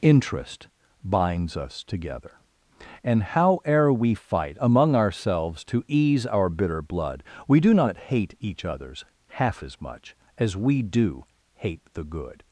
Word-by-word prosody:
Interest 150 -5 +3 0.4
Binds 90 -4 -1
us - - -9
together, - - -10 0.7
and 115 -2 +2
howe'er 150 - +3
we 115 -2 +1
fight 75 -7 -4
Among 130 +4 +5
ourselves 85 -7 -1
to 120 0 -2
ease 145 -3 +2
our 100 -6 +1
bitter 80 -1 -2
blood, 80 +1 -6 0.2
We 140 +2 +7
do 215 +7 +6
not 190 -5 +3
hate 120 -8 -3
each 100 -7 -8
others 65 - -9 0.2
half - - -3
as - - -15
much - - -14 0.2
As 110 -5 -1
we 130 +6 +1
do 100 - -1 0.3
hate 80 - -7
the 85 - -9
good. 75 0 -12
110 Hz, 145 wpm, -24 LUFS, 85-140 Hz, 0.7 s, We